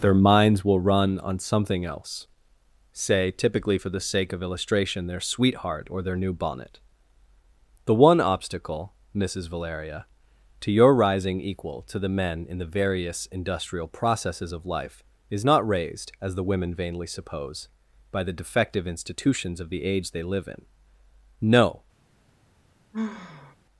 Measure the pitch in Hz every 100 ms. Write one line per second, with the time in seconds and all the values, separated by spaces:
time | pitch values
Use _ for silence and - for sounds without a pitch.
0 | 104 95 98 104 107 101 98 95 92 98
1 | 98 95 98 92 - 107 101 92 87 76
2 | - - - _ _ _ _ _ _ -
3 | - 101 92 - 117 104 104 95 95 92
4 | - 101 95 90 90 90 - 104 95 98
5 | 87 90 - - 127 - 92 - - 95
6 | 92 92 95 85 85 64 - - _ _
7 | _ _ _ _ _ _ _ _ - 110
8 | 147 170 92 92 - 87 - 78 92 _
9 | _ 101 95 95 85 85 82 78 78 76
10 | - _ _ _ _ _ - 104 127 131
11 | 101 95 95 92 101 92 82 64 - 104
12 | 95 95 90 82 69 90 85 95 98 92
13 | 87 85 - 92 90 87 - 87 80 -
14 | 117 110 95 - 85 85 87 80 67 -
15 | _ _ _ 104 120 147 110 95 80 -
16 | - - 95 92 92 95 87 87 87 87
17 | 85 - - 78 69 - - _ _ _
18 | _ 101 92 87 92 120 110 104 87 85
19 | - - 139 131 92 87 82 90 92 98
20 | 87 85 87 98 82 - _ _ _ _
21 | _ _ _ _ 110 120 98 - _ _
22 | _ _ _ _ _ _ _ _ _ 214
23 | 220 214 175 151 139 _ _